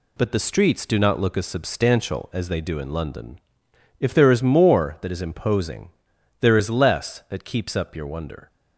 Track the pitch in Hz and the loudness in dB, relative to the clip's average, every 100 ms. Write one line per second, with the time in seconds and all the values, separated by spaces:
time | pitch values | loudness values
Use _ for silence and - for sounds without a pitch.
0 | _ - 123 110 - - 202 - - 107 | _ -4 -2 -2 -2 2 2 0 -2 2
1 | 101 82 95 - - 90 - - 120 120 | 2 0 -2 -4 -6 -8 -10 -2 2 2
2 | - 69 - 90 90 82 80 76 67 80 | 0 -8 -6 -8 -4 -4 -4 -6 -4 -4
3 | 80 65 57 65 _ _ _ _ _ _ | -6 -8 -14 -18 _ _ _ _ _ _
4 | 131 - 139 120 127 147 180 110 73 80 | 0 4 6 6 4 6 6 4 0 -6
5 | 90 87 87 - 107 101 80 55 87 _ | -8 -6 -8 -6 -2 0 -2 -10 -16 _
6 | _ _ _ _ 120 110 101 117 135 78 | _ _ _ _ 4 4 2 2 2 2
7 | - - _ 98 - 120 - 98 85 80 | -6 -18 _ -12 -6 -6 -4 -6 -6 -8
8 | 73 82 73 - - _ _ | -8 -8 -10 -14 -20 _ _